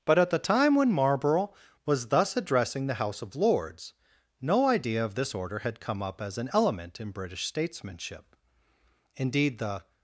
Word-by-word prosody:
But 155 +3 +6
at 180 0 +5
the 165 - +1
time 275 - +5
when 280 -3 +5
Marlborough 145 - +2 0.3
was 140 -6 0
thus 195 - +3
addressing 135 - 0
the 135 - -2
House 105 -2 -4
of 110 -5 -11
Lords - - 0 0.5
no 210 - +4
idea 115 - +1
of 110 - -6
this 130 0 -3
order 95 +3 -5
had 115 -1 -5
come 110 -3 -6
up 95 -1 -7
as 100 0 -7
an 125 +2 -5
element 95 - +1
in 110 -3 -9
British 95 -2 -7
statesmanship. 155 - -7 0.8
Indeed, 135 -1 0
the 100 -4 -5
130 Hz, 175 wpm, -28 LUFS, 105-165 Hz, 0.8 s, But